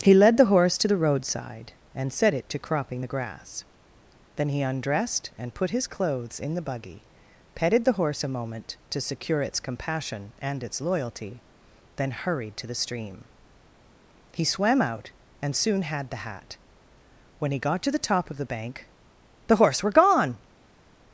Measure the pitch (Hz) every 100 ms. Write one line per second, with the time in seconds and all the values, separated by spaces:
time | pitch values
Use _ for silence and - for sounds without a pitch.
0 | 196 190 208 233 233 196 180 - 196 196
1 | 160 139 131 123 120 113 117 - - 135
2 | 135 - 220 139 - 147 - 156 131 123
3 | 123 135 117 76 - - - _ _ -
4 | - - _ - 147 143 135 131 131 147
5 | 240 - - - 120 - 185 233 - -
6 | 180 131 117 - 143 170 147 123 98 82
7 | - - - - _ - 165 233 240 190
8 | 156 147 139 127 113 113 - - _ 147
9 | - 139 - 151 135 - - 123 - 160
10 | - 107 101 - 139 139 117 - 151 180
11 | 120 - 104 120 _ _ - - _ -
12 | 135 120 - 156 107 - 113 120 - 120
13 | 107 95 - - - - - _ - _
14 | _ - - - 160 - 208 269 139 113
15 | - - - - 143 139 220 196 156 151
16 | 131 117 110 95 - - - - _ -
17 | _ - _ - 147 139 147 175 277 294
18 | - 190 - 139 135 113 113 - - _
19 | _ _ _ _ - 214 185 127 208 302
20 | 381 339 147 117 _ _ _ _ _ _
21 | _